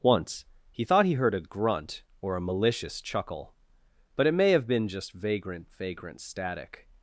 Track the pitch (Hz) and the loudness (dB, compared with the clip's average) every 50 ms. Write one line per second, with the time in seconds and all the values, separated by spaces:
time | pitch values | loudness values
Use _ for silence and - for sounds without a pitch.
0 | - 127 120 87 156 - - - - _ - - _ - _ - 117 - 180 196 | 6 6 4 4 2 -4 -12 -14 -14 _ -20 -20 _ -16 _ -8 0 4 4 6
1 | 208 185 156 127 131 117 98 92 80 - - 98 107 113 104 78 76 - - - | 6 4 2 2 2 2 2 0 -6 -8 -4 0 0 2 0 0 -4 -10 -14 -16
2 | _ _ _ _ - 95 92 90 90 90 92 95 107 117 113 - - - - - | _ _ _ _ -6 -4 -4 -2 -2 -2 0 2 2 0 0 0 -8 -10 -12 -12
3 | - - - 107 92 - 85 76 69 - _ _ _ _ _ _ _ _ _ _ | -12 -6 -6 -6 -4 -4 -10 -10 -12 -14 _ _ _ _ _ _ _ _ _ _
4 | _ _ _ - 139 156 165 180 196 196 185 156 120 113 123 117 110 104 92 95 | _ _ _ 2 2 2 4 4 4 6 6 4 4 2 0 2 2 0 -4 -6
5 | - - - 90 98 104 107 101 90 95 90 85 87 _ _ _ 95 92 87 - | -10 -10 -12 -6 -2 -2 -2 -2 -4 -8 -10 -10 -12 _ _ _ -8 -8 -8 -8
6 | - 85 67 - - - - - 92 90 87 80 65 - - - _ _ - _ | -12 -14 -14 -14 -16 -12 -8 -6 -6 -6 -6 -8 -10 -14 -18 -20 _ _ -20 _